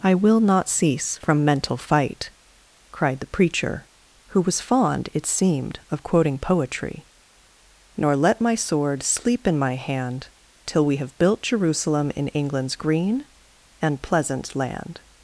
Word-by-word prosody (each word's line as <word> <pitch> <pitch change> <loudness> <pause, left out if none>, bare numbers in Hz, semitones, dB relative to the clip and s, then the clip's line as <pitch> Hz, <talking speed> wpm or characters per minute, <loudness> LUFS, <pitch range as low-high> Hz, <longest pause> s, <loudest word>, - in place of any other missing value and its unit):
'I 190 -1 +5
will 210 +4 +5
not 190 -4 +4
cease 150 -8 +1
from 150 -2 +2
mental 145 -3 +1
fight,' 145 +2 -1 0.6
cried 135 -1 -1
the - - -9
preacher, 175 -4 0 0.4
who 190 - +2
was 180 -1 0
fond, 250 0 +1
it 150 +1 -4
seemed, 175 -9 0
of 150 - -5
quoting 155 -6 +2
poetry, 160 -7 -3 0.9
'nor 145 -1 +2
let 165 +10 +3
my 230 0 +2
sword 145 -9 -1
sleep 240 -2 +1
in 175 -6 +2
my 130 -2 0
hand, 130 -1 -6 0.4
till 155 -3 +2
we 140 -1 +2
have 135 -1 -8
built 185 +6 +3
Jerusalem 155 - 0
in 140 - -4
England's 140 -3 -3
green 185 - -1 0.6
and 145 -4 -1
pleasant 145 -7 -2
land.' 175 +7 -6
155 Hz, 145 wpm, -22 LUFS, 140-185 Hz, 0.9 s, I